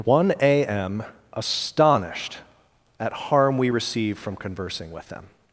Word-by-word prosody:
One 160 Hz, -, +4 dB
A 140 Hz, +1 st, +5 dB
M 100 Hz, +1 st, -4 dB, 0.3 s
astonished 145 Hz, -, +1 dB, 0.6 s
at -, -, -4 dB
harm 135 Hz, -2 st, +2 dB
we 125 Hz, -1 st, +2 dB
receive 115 Hz, -3 st, -1 dB
from 105 Hz, -3 st, -9 dB
conversing 90 Hz, -4 st, -9 dB
with 85 Hz, -, -15 dB
them. -, -, -14 dB
115 Hz, 130 wpm, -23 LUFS, 100-140 Hz, 0.6 s, A